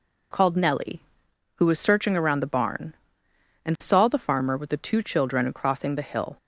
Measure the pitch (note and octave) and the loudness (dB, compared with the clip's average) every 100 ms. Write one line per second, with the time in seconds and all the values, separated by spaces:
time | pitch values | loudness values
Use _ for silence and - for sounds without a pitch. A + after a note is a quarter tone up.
0 | _ _ _ - F#3+ E3+ E3+ C#3 - - | _ _ _ 2 2 4 0 0 -4 -12
1 | _ _ _ _ _ _ E3+ D#3+ - G#3 | _ _ _ _ _ _ 2 4 4 2
2 | G#3+ F#3 D#3 C#3+ C#3 C3 A2 - D#3+ - | 2 0 0 0 0 -2 -2 -4 -12 -14
3 | _ _ _ _ _ _ - E3 - F#3+ | _ _ _ _ _ _ -6 -4 2 4
4 | A#3 C#4+ - C3+ C3 C3+ D3 D3 - A3 | 4 0 -2 -2 0 -4 -4 -6 -2 -4
5 | G#3 E3 C3 C3+ B2 - C3+ C3+ C#3+ D3 | -2 -2 0 0 -2 -2 -4 -2 -4 -6
6 | C#3+ A#2+ - - | -4 -6 -6 -10